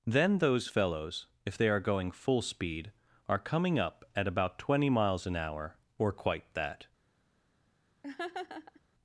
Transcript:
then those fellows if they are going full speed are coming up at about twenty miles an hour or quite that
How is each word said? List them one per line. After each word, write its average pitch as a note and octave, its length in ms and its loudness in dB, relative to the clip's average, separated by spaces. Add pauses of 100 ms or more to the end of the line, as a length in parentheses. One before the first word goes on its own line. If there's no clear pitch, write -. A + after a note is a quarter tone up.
then E3 320 4
those C3 300 2
fellows E2+ 600 -2 (180)
if G2+ 120 -6
they A2+ 120 2
are G#2 120 2
going F#2 300 0
full B2+ 300 0
speed E2 520 -8 (340)
are G2+ 120 0
coming E3+ 400 0
up E2+ 260 -2 (100)
at G2 120 0
about F#2 320 -2
twenty C#3+ 300 2
miles G#2 380 2
an F2 100 -2
hour D#2 420 -6 (180)
or G#2 160 2
quite - 420 -4
that - 320 -6 (2250)